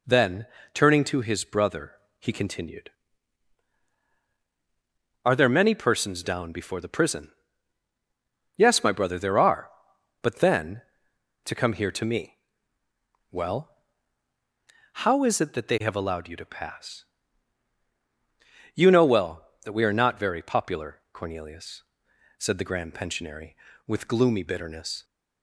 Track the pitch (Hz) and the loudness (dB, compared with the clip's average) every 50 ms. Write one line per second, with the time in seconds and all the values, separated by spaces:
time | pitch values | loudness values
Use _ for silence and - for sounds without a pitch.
0 | _ - 120 123 113 92 90 101 110 - - - - _ _ - 147 147 151 147 | _ 4 4 4 4 2 -2 -8 -12 -14 -20 -20 -20 _ _ 4 4 6 6 4
1 | 139 - - 139 113 110 107 95 - _ - 107 104 98 85 78 73 - - _ | 2 0 -2 -4 -2 -2 -4 -4 -4 _ 0 2 2 2 0 -6 -14 -14 -20 _
2 | _ _ _ _ - - - - - 98 - - - 78 - - _ - _ _ | _ _ _ _ -6 -6 -4 -4 -6 -6 -6 -10 -10 -12 -14 -16 _ -20 _ _
3 | _ _ _ _ _ _ _ _ _ _ _ _ _ _ _ _ _ _ _ _ | _ _ _ _ _ _ _ _ _ _ _ _ _ _ _ _ _ _ _ _
4 | _ _ _ _ _ _ _ _ _ _ _ _ _ _ _ _ _ _ _ _ | _ _ _ _ _ _ _ _ _ _ _ _ _ _ _ _ _ _ _ _
5 | _ _ _ _ _ 123 127 127 143 120 127 165 202 - 220 - - 123 110 - | _ _ _ _ _ 0 4 6 4 6 6 4 4 4 2 2 2 0 2 2
6 | - 101 92 85 - 98 90 87 85 85 80 87 - - 98 90 85 87 - - | -2 -6 -6 -8 -6 -6 -6 -6 -6 -10 -10 -12 -10 -8 -8 -8 -8 -8 0 0
7 | 165 156 - 76 73 - _ _ _ _ _ _ _ _ _ _ _ _ _ _ | 0 0 0 -6 -10 -16 _ _ _ _ _ _ _ _ _ _ _ _ _ _
8 | _ _ _ _ _ _ _ _ _ _ _ - 202 240 - - - 107 98 101 | _ _ _ _ _ _ _ _ _ _ _ 4 4 4 4 4 0 0 0 0
9 | 98 87 90 87 95 95 98 120 165 190 - - - - _ _ _ _ _ _ | -2 -2 -2 -4 -2 0 2 4 4 4 2 -2 -6 -18 _ _ _ _ _ _
10 | _ _ _ _ - 117 - - - 185 165 92 76 87 101 113 _ _ _ _ | _ _ _ _ -4 -4 0 2 2 2 2 0 -2 -6 -14 -14 _ _ _ _
11 | _ _ _ _ _ _ _ _ _ - - - 135 117 104 - 104 95 - - | _ _ _ _ _ _ _ _ _ -10 -4 -2 -2 -2 0 -2 -4 -4 -2 -4
12 | 113 113 117 104 78 - _ _ _ _ _ _ _ _ _ _ _ _ _ _ | -4 -4 -4 -4 -6 -10 _ _ _ _ _ _ _ _ _ _ _ _ _ _
13 | _ _ _ _ _ _ - 90 85 87 98 131 160 _ _ _ _ _ _ _ | _ _ _ _ _ _ -8 -6 -4 -4 -6 -8 -8 _ _ _ _ _ _ _
14 | _ _ _ _ _ _ _ _ _ _ _ _ _ _ _ _ _ _ _ - | _ _ _ _ _ _ _ _ _ _ _ _ _ _ _ _ _ _ _ -2
15 | - 214 262 285 277 240 208 - 160 147 - 123 - - 120 110 107 110 98 104 | 0 2 2 2 2 0 0 0 -2 -4 -4 -8 -4 -2 -2 0 0 -2 -2 -2
16 | 98 98 90 87 85 85 85 82 82 _ - - 82 80 - - - - - - | -2 -2 -4 -4 -6 -10 -14 -14 -14 _ -12 -10 -10 -10 -12 -14 -18 -18 -20 -20
17 | _ _ _ _ _ _ _ _ _ _ _ _ _ _ _ _ _ _ _ _ | _ _ _ _ _ _ _ _ _ _ _ _ _ _ _ _ _ _ _ _
18 | _ _ _ _ _ _ _ _ _ _ _ - - - _ - 170 185 185 175 | _ _ _ _ _ _ _ _ _ _ _ -20 -20 -14 _ 6 6 8 8 8
19 | 165 139 120 107 92 82 80 82 _ _ _ _ - 113 101 110 113 104 101 110 | 8 8 6 4 4 0 -8 -14 _ _ _ _ -12 -4 0 2 2 2 4 4
20 | 123 123 - - 104 95 87 82 - - - 120 - - 90 78 78 71 - _ | 2 2 2 0 -4 -4 -4 -6 -8 -2 -2 -2 -2 -2 -8 -6 -8 -12 -14 _
21 | _ _ _ - 90 82 80 80 78 78 78 82 - - - - _ _ _ _ | _ _ _ -10 -10 -10 -10 -10 -12 -14 -16 -16 -16 -18 -18 -20 _ _ _ _
22 | _ _ _ _ _ _ _ _ - - 101 90 98 - 92 90 85 80 - - | _ _ _ _ _ _ _ _ -4 -4 -4 -4 -4 -4 -4 -4 -4 -8 -8 -8
23 | 98 87 - - 87 80 73 78 78 76 _ _ - - - _ _ - 107 - | -8 -6 -6 -8 -8 -10 -12 -14 -16 -18 _ _ -20 -20 -20 _ _ -6 -6 -6
24 | - - 123 113 127 127 113 101 85 - 92 85 85 80 80 80 80 - - - | -2 -2 0 2 2 2 2 0 -4 -4 -6 -6 -6 -10 -12 -12 -10 -10 -12 -12
25 | - _ _ _ _ _ _ _ | -14 _ _ _ _ _ _ _